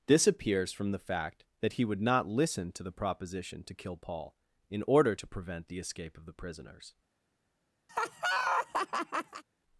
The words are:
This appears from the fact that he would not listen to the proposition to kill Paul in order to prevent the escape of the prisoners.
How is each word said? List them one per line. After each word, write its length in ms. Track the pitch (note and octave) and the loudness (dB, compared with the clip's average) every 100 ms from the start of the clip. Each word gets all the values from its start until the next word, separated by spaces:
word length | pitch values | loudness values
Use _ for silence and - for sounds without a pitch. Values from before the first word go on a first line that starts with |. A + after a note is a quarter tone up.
| - | 8
This 180 | D#3 | 8
appears 460 | G#3 - A2+ F#2+ F#2 | 8 4 2 2 0
from 200 | - G2+ | -2 -2
the 80 | G2+ | -2
fact 440 | - F2+ D#2+ _ - _ | -2 -4 -4 _ -20 _
that 120 | A2 | -2
he 120 | - | 0
would 160 | A#2 G2 | 0 2
not 260 | A2+ B2+ F2 | 2 2 2
listen 440 | A2+ E3 - F2 | 0 0 0 -6
to 100 | - | -8
the 80 | F2+ | -12
proposition 720 | - G2 F2+ F2+ F#2 - - | -4 -4 -4 -6 -8 -8 -12
to 100 | F2+ | -14
kill 240 | F#2+ F2+ F2 | -12 -10 -10
Paul 380 | - E2 D2+ _ _ _ _ | -8 -8 -10 _ _ _ _
in 140 | G#2 - | -4 4
order 280 | C#3 C3 | 6 6
to 140 | G2 - | 2 -6
prevent 400 | G2+ F2+ E2+ E2 | -10 -8 -10 -8
the 120 | F2+ | -10
escape 380 | E2+ - E2 D#2 | -8 -10 -12 -14
of 80 | |
the 80 | D#2+ | -20
prisoners. 640 | - F2+ D#2 A#1+ - - _ _ _ _ _ _ _ _ _ _ - A#4 - F5 C#5 B4+ A#4 A#4 - - - E4+ D#4 - - - _ _ | -12 -12 -10 -16 -18 -20 _ _ _ _ _ _ _ _ _ _ -6 -6 -4 -2 0 0 0 -2 -4 -4 -4 -4 -6 -8 -16 -18 _ _